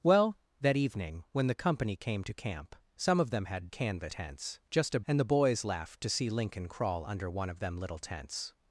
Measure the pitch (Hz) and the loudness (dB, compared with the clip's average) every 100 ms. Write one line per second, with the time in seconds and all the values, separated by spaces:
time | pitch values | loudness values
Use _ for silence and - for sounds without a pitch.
0 | 165 202 214 208 _ _ 139 139 139 101 | 8 8 6 0 _ _ 2 4 2 0
1 | 82 82 - 139 131 123 180 151 113 95 | -6 -8 -4 0 2 2 0 2 0 -2
2 | - 104 95 - 117 80 76 - _ - | -4 -4 -4 -6 -6 -6 -10 -18 _ -4
3 | - 180 139 113 98 95 87 - 120 92 | 2 2 2 0 -2 -6 -8 -4 -4 -2
4 | 78 - 80 69 - - _ 160 151 131 | -6 -8 -10 -10 -12 -12 _ 0 0 -2
5 | 104 143 117 143 135 117 107 87 78 - | 2 2 4 4 4 2 -2 -4 -6 -6
6 | 110 - 120 110 107 - 87 - 107 87 | -4 -2 0 0 -2 -4 -8 -2 0 0
7 | 78 98 92 92 95 85 95 87 92 82 | -2 -4 -4 -2 -4 -4 -4 -4 -6 -6
8 | - 82 67 - - _ _ | -8 -10 -8 -10 -10 _ _